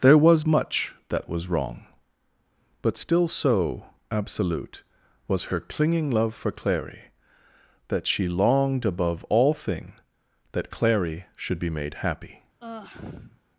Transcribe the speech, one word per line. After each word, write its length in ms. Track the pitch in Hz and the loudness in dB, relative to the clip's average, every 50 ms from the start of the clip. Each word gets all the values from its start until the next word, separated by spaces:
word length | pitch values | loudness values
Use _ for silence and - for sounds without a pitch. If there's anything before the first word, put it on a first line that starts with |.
There 160 | - 135 151 | 8 8 8
was 300 | 151 151 165 170 156 151 | 8 8 6 6 4 4
much 480 | 151 156 131 - - - - - - - - _ _ | 2 2 2 0 0 -4 -4 -4 -6 -10 -20 _ _
that 200 | 87 - - - | -4 -4 -4 -4
was 180 | 85 85 87 | -6 -6 -4
wrong; 380 | 90 87 78 67 57 58 - - - _ _ _ _ _ _ _ _ _ _ _ _ _ _ _ _ _ _ | -2 -2 -2 -2 -4 -8 -12 -16 -20 _ _ _ _ _ _ _ _ _ _ _ _ _ _ _ _ _ _
but 140 | - 113 - | -2 -2 -2
still 300 | - - - 170 175 175 | -2 -2 2 2 2 2
so 600 | 165 - - - 139 117 98 87 76 64 - - - _ _ _ _ | 2 0 0 2 2 2 4 2 0 -2 -6 -10 -18 _ _ _ _
absolute 720 | 113 107 104 - - - 98 90 85 71 60 - - - _ _ _ _ _ _ _ _ _ | -4 -4 -4 -4 -4 -2 -2 0 0 -2 -4 -8 -14 -20 _ _ _ _ _ _ _ _ _
was 180 | - 98 92 - | -2 -2 -2 0
her 140 | - 95 85 | -2 -4 -4
clinging 500 | - _ - - 151 160 170 165 156 143 | -4 _ -2 0 0 2 2 0 0 0
love 260 | 123 110 113 110 110 | 2 0 0 0 -4
for 160 | - - 110 | -4 -6 -6
Clary 580 | - - - 107 92 80 69 - - - - - _ _ _ _ _ _ _ _ _ _ _ _ _ _ _ - | -6 -2 -2 0 0 0 -2 -8 -14 -18 -20 -20 _ _ _ _ _ _ _ _ _ _ _ _ _ _ _ -4
that 180 | 107 90 - | -4 -2 -2
she 220 | - - - 95 87 | -2 -2 0 0 0
longed 560 | 87 90 98 113 135 139 139 135 135 127 120 | 2 2 2 4 4 2 2 0 -2 0 -2
above 400 | 104 87 92 90 85 85 82 - | -2 -2 0 -2 -2 -2 -4 -4
all 300 | _ 101 117 127 143 151 | _ 2 2 4 2 0
thing 400 | - - - 87 78 87 90 - - _ _ _ _ _ _ _ _ _ _ | -2 -4 -6 -6 -6 -8 -14 -20 -20 _ _ _ _ _ _ _ _ _ _
that 180 | - 92 - - | -6 -6 -6 -6
Clary 560 | - - 117 113 113 104 90 82 80 87 90 _ _ | -4 0 0 2 2 2 0 -2 -4 -8 -12 _ _
should 240 | - - - 92 85 | -14 -6 -6 -4 -2
be 120 | 87 85 | -2 -4
made 240 | 80 76 73 73 - | -4 -4 -6 -6 -8
happy. 480 | - - 90 76 - - - - - _ _ _ _ 240 226 226 220 202 - - - - - - - - - _ _ _ _ _ | -4 -4 -4 -4 -4 -10 -20 -20 -20 _ _ _ _ -14 -14 -14 -14 -14 -16 -16 -16 -14 -14 -14 -16 -18 -20 _ _ _ _ _